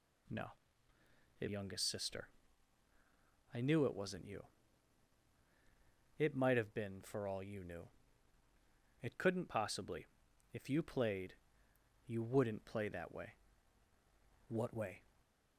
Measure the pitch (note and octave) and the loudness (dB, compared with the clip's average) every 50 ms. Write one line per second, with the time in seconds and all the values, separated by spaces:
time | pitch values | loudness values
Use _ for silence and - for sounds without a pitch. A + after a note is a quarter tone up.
0 | _ _ _ _ _ - B2 G#2+ - - - _ _ _ _ _ _ _ - _ | _ _ _ _ _ -8 -6 -6 -6 -8 -10 _ _ _ _ _ _ _ -20 _
1 | - - - - - _ _ - - G2+ G2+ G2+ G2 F#2+ F#2 - - - - G2 | -20 -20 -20 -20 -20 _ _ -8 -6 -4 -4 -4 -4 -4 -2 -2 -2 0 0 -2
2 | - - - - - - - - _ - - _ - _ _ _ _ _ _ - | -4 -4 -4 -6 -10 -10 -20 -20 _ -20 -20 _ -20 _ _ _ _ _ _ -20
3 | - _ _ _ _ _ _ _ _ - - A#2+ A#2+ C#3 D#3 D#3+ C#3 A#2 - G2 | -20 _ _ _ _ _ _ _ _ -8 -4 0 4 6 8 8 8 6 4 0
4 | G2+ F#2+ F#2+ F2+ - G#2 G2 - - - _ _ _ _ _ _ _ _ _ _ | -4 -4 -4 -8 -8 -8 -8 -10 -10 -12 _ _ _ _ _ _ _ _ _ _
5 | - _ _ _ _ _ _ _ _ _ _ _ _ - - - - - _ _ | -20 _ _ _ _ _ _ _ _ _ _ _ _ -20 -20 -20 -20 -20 _ _
6 | _ _ - - D3 D#3 C#3 C3 C3 C3 B2+ A#2+ A2 G#2 - A#2 G#2+ G2 F#2+ F#2+ | _ _ -2 0 2 2 4 4 4 6 6 4 4 0 -2 -4 -4 -4 -6 -10
7 | - - - G#2+ G2+ G2 G2 F#2+ G2 G2+ G#2 G2 F2+ F2 F2 E2+ F#2+ - - - | -10 -6 -4 -2 -2 -2 -2 -4 -6 -8 -8 -8 -8 -8 -8 -10 -10 -14 -18 -20
8 | - _ - _ _ - _ - _ - - - _ - _ _ _ - _ - | -20 _ -20 _ _ -20 _ -20 _ -20 -20 -20 _ -20 _ _ _ -20 _ -10
9 | - A#2+ - - - F#3 F3+ F3+ E3+ - - A#2 G#2+ - - - F#2+ F#2 F2+ D#2+ | -10 -8 -8 2 2 2 2 2 -4 0 0 0 0 0 -2 -6 -4 -6 -6 -8
10 | - - _ - - - _ _ - - - B2+ - - C3 D#3+ D#3+ - - C3+ | -8 -12 _ -20 -20 -20 _ _ -20 -12 -12 -10 -4 0 0 0 0 0 0 2
11 | A#2+ A2 G2+ F#2+ F#2 G2 - - _ - - - - _ _ _ _ _ _ - | 2 2 2 0 -4 -8 -12 -18 _ -20 -20 -20 -20 _ _ _ _ _ _ -18
12 | - - A2+ A2+ A2+ A2+ B2+ C#3 B2+ A2+ G#2+ - - - - A2+ G#2+ G#2 F2+ F2+ | -8 -4 -2 -2 0 4 6 6 6 6 2 -4 -8 -4 0 0 0 0 0 -4
13 | D#2 - - - F2+ G#2 - - - - - - _ - _ _ _ _ - _ | -6 -6 -6 -8 -10 -10 -12 -20 -20 -20 -20 -20 _ -20 _ _ _ _ -20 _
14 | _ - _ _ - - - - - - A2+ A2+ A#2+ - - A2+ G#2+ F#2 F2+ - | _ -20 _ _ -20 -20 -20 -20 -10 -4 -2 0 0 0 -2 -4 -4 -4 -4 -12
15 | - - _ - _ _ _ _ _ _ _ | -18 -20 _ -20 _ _ _ _ _ _ _